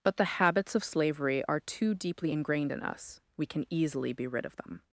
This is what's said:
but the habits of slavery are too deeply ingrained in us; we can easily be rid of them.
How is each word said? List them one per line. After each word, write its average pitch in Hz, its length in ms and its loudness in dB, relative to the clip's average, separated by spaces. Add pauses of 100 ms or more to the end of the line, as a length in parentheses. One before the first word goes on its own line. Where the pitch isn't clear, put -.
but 190 140 4
the 180 80 6
habits 180 500 2
of 214 80 4
slavery 147 600 2
are 151 140 2
too - 360 -2
deeply 175 380 -2
ingrained 147 440 0
in 131 120 -4
us; - 360 -8 (180)
we 156 80 -2
can - 240 -4
easily 139 440 0
be 127 140 -6
rid 123 180 -2
of - 120 -10
them. - 260 -14 (160)